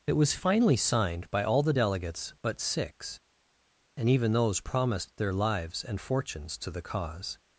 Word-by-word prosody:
It 145 - +3
was 150 -1 +5
finally 205 - +4
signed 100 -6 +1
by 100 0 +1
all 130 +7 +3
the 155 +1 +3
delegates 95 - -1
but - - -3
six, - - -3 0.8
and 115 - +1
even 120 -4 +4
those 110 -6 +2
promised 125 -7 -2
their 100 -3 -1
lives 95 -4 -1
and 100 -5 -6
fortunes 80 - -4
to - - -7
the - - -8
cause. 85 +3 -6
110 Hz, 165 wpm, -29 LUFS, 90-130 Hz, 0.8 s, was